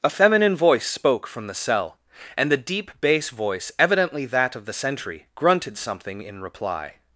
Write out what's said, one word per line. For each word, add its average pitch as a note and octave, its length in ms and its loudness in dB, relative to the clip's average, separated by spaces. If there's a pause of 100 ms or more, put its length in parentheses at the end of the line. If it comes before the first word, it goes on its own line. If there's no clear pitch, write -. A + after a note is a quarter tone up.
A C#3+ 60 2
feminine G#3 480 4
voice D3+ 320 4
spoke B2+ 400 0
from G#2+ 220 -10
the F#2+ 60 -10
cell, G2+ 420 -2 (400)
and C#3+ 160 2
the C#3+ 40 6
deep F#3+ 440 -8
bass D3+ 300 2
voice G#2 480 -4
evidently E3+ 480 2
that B2+ 280 0
of G#2+ 120 -12
the G#2+ 60 -8
sentry C3+ 600 -6
grunted E3 420 2
something G2+ 460 -10
in G2 220 -14
reply. F2 540 -8 (180)